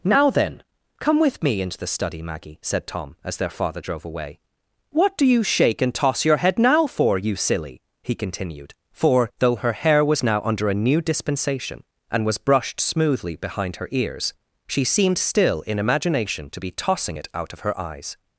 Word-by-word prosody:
"Now, 275 +10 +6
then, - - -1 0.4
come 310 0 +3
with 295 - +1
me 120 -10 +1
into 90 -1 -5
the - - -8
study, 80 - -3
Maggie," 80 -1 -10
said - - -3
Tom, - - -8
as - - -5
their - - -2
father - - -4
drove - - -7
away. 80 -3 -9 0.5
"What 380 +6 +2
do 290 - +3
you 245 -3 +5
shake 115 - +3
and 125 -1 +2
toss 135 +2 +1
your 155 -1 +6
head 180 +2 +2
now 295 +7 +5
for, 100 - +1
you 105 +1 -2
silly?" 75 -8 -2 0.2
he 120 - -3
continued; 85 -8 -7 0.2
for, 125 -3 +3
though 120 -1 +3
her 120 +1 0
hair 150 +6 +4
was 150 -1 +2
now 105 -3 +2
under 105 -1 -1
a 100 +1 0
new 135 +9 +3
dispensation, 145 -4 -2 0.3
and 110 -1 0
was 110 -1 0
brushed 135 -2 +2
smoothly 140 - 0
behind 90 +2 -5
her - - -8
ears, - - -2 0.3
she 140 - -1
seemed 185 +4 +3
still 190 - +2
in 105 +5 -4
imagination 115 - 0
to 90 - -11
be 95 0 -7
tossing 180 - -2
it 75 - -10
out - - -6
of - - -16
her 105 0 -3
eyes. 80 -6 -8
120 Hz, 195 wpm, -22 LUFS, -, 0.5 s, Now